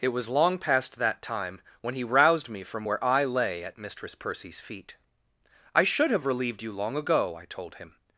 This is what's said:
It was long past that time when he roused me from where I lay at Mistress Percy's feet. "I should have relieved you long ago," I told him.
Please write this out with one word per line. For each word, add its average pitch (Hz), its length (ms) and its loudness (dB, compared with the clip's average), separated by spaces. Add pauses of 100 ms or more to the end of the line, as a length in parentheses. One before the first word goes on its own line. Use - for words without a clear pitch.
It 131 80 2
was 120 180 -2
long 160 300 2
past 135 400 0
that 117 240 0
time 95 400 -6 (200)
when 120 120 -4
he 131 100 -4
roused 143 460 4
me 101 140 -8
from 107 240 -6
where 104 180 0
I 131 220 2
lay 110 400 0
at - 120 -10
Mistress - 380 -10
Percy's - 460 -8
feet. - 340 -14 (800)
"I 170 80 8
should 277 280 2
have 170 140 0
relieved 123 380 0
you 110 80 -4
long 104 260 -2
ago," 139 380 2
I 85 100 -14
told 87 300 -10
him. - 220 -16 (200)